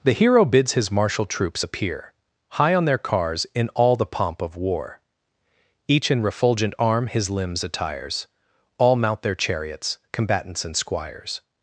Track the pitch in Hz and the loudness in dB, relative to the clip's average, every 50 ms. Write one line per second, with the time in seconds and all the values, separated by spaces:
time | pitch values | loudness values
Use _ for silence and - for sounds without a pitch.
0 | - 139 120 - 220 240 247 240 202 127 101 131 135 131 - 131 107 95 101 101 | 4 2 4 4 4 6 8 6 6 6 6 4 4 4 0 -2 -2 0 0 0
1 | 107 101 - - 107 - - - 101 85 - - - - - - 107 90 78 67 | 2 2 0 -2 -4 -4 -2 -4 -4 -4 -2 -6 -8 -8 -6 -6 -4 -4 -4 -8
2 | - - _ _ _ _ _ _ _ _ - - 143 160 185 180 165 151 135 123 | -12 -16 _ _ _ _ _ _ _ _ 0 2 2 4 4 2 2 2 0 0
3 | - - 113 95 85 82 82 85 - - _ 120 117 117 _ - 120 123 123 113 | 0 -2 0 0 0 -2 -4 -4 -8 -4 _ -2 -2 -2 _ 2 4 4 4 2
4 | 107 - - - 101 85 85 - 90 85 85 90 90 95 90 80 67 - - _ | 0 -4 -2 -2 -2 -2 -2 -6 -8 -8 -6 -4 -2 -2 -2 -2 -4 -8 -14 _
5 | _ _ _ _ _ _ _ _ _ _ _ _ _ _ _ _ _ - 143 151 | _ _ _ _ _ _ _ _ _ _ _ _ _ _ _ _ _ 2 2 2
6 | - - 143 120 110 101 - - - 123 120 104 110 101 - - 117 113 110 117 | 2 2 0 2 2 0 0 2 2 2 4 2 0 -2 0 0 0 0 2 0
7 | 127 117 - 117 101 95 98 98 95 90 87 85 - 87 - - 87 78 73 67 | -2 -2 -2 -2 -2 -2 -2 -2 -2 -4 -4 -6 -6 -6 -6 -6 -6 -6 -6 -8
8 | 64 71 - - - _ _ _ _ _ _ _ _ _ _ - 127 123 127 120 | -10 -8 -8 -8 -10 _ _ _ _ _ _ _ _ _ _ 2 2 4 4 4
9 | 117 110 110 - - 110 92 - - - 92 78 78 78 76 - - - - _ | 2 0 -2 -2 -2 -4 -2 -2 -2 -4 -4 -4 -6 -10 -10 -8 -8 -8 -8 _
10 | _ _ - - 113 98 104 92 - 90 87 - - 85 80 - - - 92 82 | _ _ -4 -4 0 0 0 -2 -2 -6 -10 -8 -8 -6 -6 -6 -4 -4 -6 -6
11 | 76 73 - - - - - - _ _ _ _ | -6 -10 -14 -14 -12 -12 -12 -12 _ _ _ _